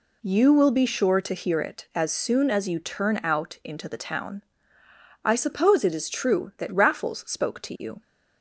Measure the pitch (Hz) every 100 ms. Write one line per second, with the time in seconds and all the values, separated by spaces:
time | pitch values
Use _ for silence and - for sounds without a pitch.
0 | _ _ 190 196 269 294 285 240 254 -
1 | 190 190 - 185 185 160 - - - 170
2 | 160 - - 247 285 208 196 165 - -
3 | 202 220 165 151 165 - - 151 160 -
4 | - 151 87 202 _ _ _ _ _ -
5 | - _ - 233 302 - 359 403 190 156
6 | - - 254 208 - _ - 185 226 320
7 | 165 - - - 131 - - - 110 -
8 | _ _ _ _